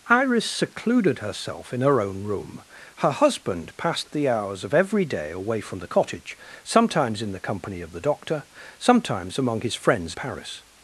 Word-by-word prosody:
Iris 240 Hz, -2 st, +5 dB
secluded 240 Hz, +2 st, +1 dB
herself 105 Hz, +4 st, -7 dB
in 125 Hz, -, -2 dB
her 140 Hz, -1 st, +5 dB
own 95 Hz, -1 st, -5 dB
room. 105 Hz, 0 st, -7 dB, 0.3 s
Her -, -, +3 dB
husband 160 Hz, -, +1 dB
passed 170 Hz, -3 st, -2 dB
the 150 Hz, -2 st, +1 dB
hours 100 Hz, -4 st, -1 dB
of 100 Hz, -, -7 dB
every 195 Hz, +1 st, +4 dB
day 75 Hz, -, -5 dB
away 105 Hz, +4 st, -4 dB
from 95 Hz, -1 st, -9 dB
the 90 Hz, -1 st, -11 dB
cottage; -, -, -1 dB, 0.2 s
sometimes 155 Hz, -, +3 dB
in 105 Hz, -4 st, -5 dB
the 95 Hz, -, -9 dB
company 95 Hz, -1 st, -7 dB
of 85 Hz, -2 st, -12 dB
the 85 Hz, -1 st, -11 dB
doctor, 150 Hz, 0 st, -2 dB, 0.3 s
sometimes 120 Hz, -, +3 dB
among 120 Hz, -5 st, 0 dB
his -, -, -2 dB
friends 80 Hz, -2 st, +1 dB
Paris. -, -, -8 dB
115 Hz, 170 wpm, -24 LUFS, -, 0.3 s, Iris